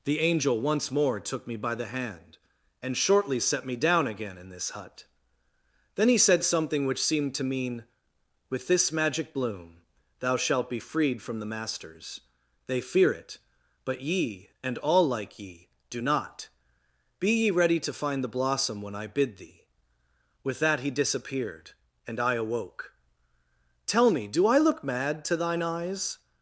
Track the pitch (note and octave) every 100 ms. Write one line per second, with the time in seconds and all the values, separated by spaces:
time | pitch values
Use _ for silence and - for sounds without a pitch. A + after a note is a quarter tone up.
0 | C#3 D3+ E3 E3 C3+ A2+ C#3 D3+ - C#3+
1 | C#3+ G#2+ - C3 - A2+ A#2 A2+ A#2 B2+
2 | B2 E2+ E2 - _ _ _ _ C3 B2
3 | - G3+ G3+ B2+ - C3+ B2+ B2 D#3 F3
4 | C3+ G2+ G#2 F#2 F#2 F2+ - G#2+ G2 -
5 | - _ _ _ _ _ _ _ _ -
6 | A3+ A#3+ - F3 - E3+ D#3 D3+ C3+ C3
7 | - D#3 C#3+ C3+ C3 C3 B2+ A#2+ - _
8 | _ _ _ _ _ B2+ - F3 - D#3
9 | D#3 D3+ D3 C#3 B2 G2 E2+ E2 _ _
10 | _ _ B2+ B2+ - C3+ A#2+ A#2 - D#3+
11 | D3 A#2+ - A2+ G#2+ A2 A2 - D#2+ E2
12 | - - _ _ _ _ - B2+ B2 F#3
13 | E3+ E2+ - - _ _ _ _ - B2+
14 | C3+ F#3 C3+ F#2+ F#2 _ C3 A#2+ D3 F3+
15 | D#3+ A#2 G#2 - G2 F2 _ _ _ A#2+
16 | B2 D3 F#2+ - - _ _ _ _ _
17 | _ _ G3 A3+ A3 F3 E3+ E3+ D3+ -
18 | D3 C3+ B2+ B2+ C3 C3+ - G#2 G2+ G2+
19 | G#2+ C3+ C3+ F#2+ E2 - _ _ _ _
20 | _ _ _ _ C3+ B2+ D#3 D3 C#3 B2+
21 | B2+ B2 - C3+ A2 E2 - _ _ _
22 | - A2+ B2 A#2+ A2 A#2 F#2 - - _
23 | _ _ _ _ _ _ _ _ - A3
24 | A#3+ D#3 G#2 B2+ G#3 C4+ D#4+ - C#3 B2
25 | C#3 D#3 - E3+ E3+ E3+ E3+ E3 F3 F#3+
26 | - - _ _